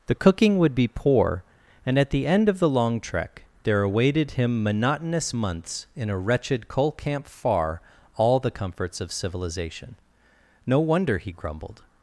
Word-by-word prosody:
The - - +1
cooking 195 +1 +6
would 160 -7 +4
be 125 -2 +3
poor. 120 -7 +2 0.4
And 130 +1 +1
at 140 -1 +4
the 140 0 -1
end 205 +6 +5
of 190 -2 0
the 170 - +4
long 115 -4 +1
trek - - -6 0.2
there 105 -2 +2
awaited 135 +9 +2
him 120 -3 0
monotonous 145 +9 0
months 95 -8 -5
in 110 - -5
a 100 - -2
wretched 120 +3 -1
coal 140 +3 0
camp 145 -2 -6
far 80 +1 -2 0.3
all 120 +4 +4
the 125 -2 -2
comforts 90 -3 -7
of 90 -1 -7
civilization. 90 -3 -7 0.7
No 130 +3 +4
wonder 160 +4 +2
he 100 - -10
grumbled. 80 -3 -12
120 Hz, 165 wpm, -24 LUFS, 100-145 Hz, 0.7 s, cooking